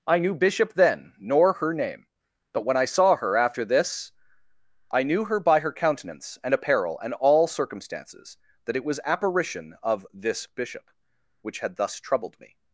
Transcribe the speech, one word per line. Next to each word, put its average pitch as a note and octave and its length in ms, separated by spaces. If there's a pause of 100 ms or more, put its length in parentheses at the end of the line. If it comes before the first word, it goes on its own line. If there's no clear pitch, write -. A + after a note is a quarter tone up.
I E3+ 100
knew F3+ 160
Bishop F3+ 400
then, G#2 460
nor D3 340
her D#3+ 200
name; G#2 340 (460)
but A2 120
when C3 120
I C3 80
saw F#3 300
her G#2 220
after A#2+ 260
this, B2+ 480 (800)
I C3 120
knew E3+ 220
her G#3 140
by D#3+ 200
her D3+ 120
countenance C3 720
and B2+ 100
apparel G2 460
and A#2+ 140
all D3+ 340
circumstances, - 880 (280)
that A#2 100
it C3 80
was C#3+ 220
apparition E3 760
of G#2+ 280
this G2 340
Bishop, - 440 (520)
which - 180
had G2 160
thus - 240
troubled G#2 400
me." - 160 (180)